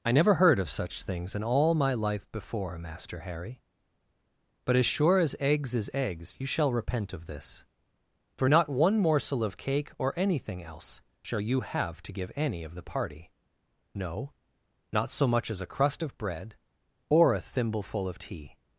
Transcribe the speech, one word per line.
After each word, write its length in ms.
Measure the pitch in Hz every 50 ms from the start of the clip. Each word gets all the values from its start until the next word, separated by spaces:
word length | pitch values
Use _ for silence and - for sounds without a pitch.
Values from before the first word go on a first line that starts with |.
| _
"I 80 | 120
never 240 | 120 143 175 208 190
heard 220 | 151 185 175 131
of 140 | 98 92 -
such 320 | - - 95 - - - -
things 320 | - 92 87 87 92 -
in 80 | 104 107
all 320 | 113 123 139 151 165 165
my 180 | 156 139 135 131
life 380 | 113 107 104 104 101 - _
before, 460 | - 107 - - - 107 95 87 85 82
Master 400 | 85 80 80 - - - 87 82
Harry! 420 | 82 90 85 82 87 107 127 _ _ _ _ _ _ _ _ _ _ _ _ _ _ _ _ _ _ _ _ _ _
but 100 | - 123
as 120 | 123 123
sure 320 | - - - 147 170 190 190
as 160 | 175 143 - -
eggs 360 | 143 139 151 151 143 120 120
is 160 | 117 104 - -
eggs, 440 | 139 135 104 87 80 85 - - _
you 80 | 131
shall 260 | 135 - - 151 139 120
repent 400 | 120 107 - - 117 104 - -
of 140 | 82 82
this, 400 | 78 78 71 - - - - - _ _ _ _ _ _ _ _ _ _ _ _ _ _
for 140 | - 135
not 220 | 131 147 165 160 -
one 280 | 139 127 156 190 220
morsel 460 | 220 190 165 151 143 - - 143 120 113
of 140 | 101 -
cake, 340 | - - 139 135 147 147 - - -
or 180 | 131 135 -
anything 460 | 160 190 202 180 131 - - 92 90 85
else 380 | 80 76 73 - - - - _ _ _ _
shall 200 | - - 120 107
you 180 | 104 110 127 131
have 420 | 110 - - 160 117 85 87 - -
to 100 | - 92
give 180 | 95 92 92 -
any 260 | 139 156 139 95 82 80
of 120 | 80 85
the 80 | 90 -
party; 500 | - - 135 113 - 71 78 - - _ _ _ _ _ _ _ _ _ _ _ _ _
no! 400 | 101 92 85 82 95 135 143 _ _ _ _ _ _ _ _ _ _ _ _ -
not 180 | 107 113 -
so 160 | - - 143
much 240 | 123 120 117 - -
as 100 | 107 92
a 60 | 92
crust 380 | - - - 139 143 - -
of 120 | 170 139 - _
bread, 400 | 110 95 85 80 92 113 - _ _ _ _ _ _ _ _ _ _ _
or 240 | 147 165 170 135
a 80 | 110 92
thimbleful 680 | - - - 127 117 113 107 110 98 - - 104 95
of 140 | 92 87 -
tea!" 380 | - - 98 80 73 73 - _ _ _ _